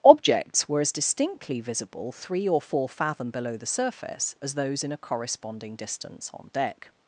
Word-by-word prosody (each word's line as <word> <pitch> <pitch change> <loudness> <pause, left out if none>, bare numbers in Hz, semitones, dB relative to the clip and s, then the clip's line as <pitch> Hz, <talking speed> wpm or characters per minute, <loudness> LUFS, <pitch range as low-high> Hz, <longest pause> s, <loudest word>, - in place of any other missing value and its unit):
Objects 300 +3 +9
were 150 0 +2
as 145 0 +4
distinctly 155 - +1
visible 115 +1 -5
three 185 +2 -3
or 160 -5 +4
four 140 -2 0
fathom 145 -4 -2
below 120 -2 -4
the 120 - -13
surface 260 +6 -1
as 140 0 -4
those 140 +1 -1
in 145 - -3
a - - -6
corresponding 110 -4 -5
distance - - -7
on - - -16
deck. - - -3
145 Hz, 170 wpm, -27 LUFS, 120-180 Hz, -, Objects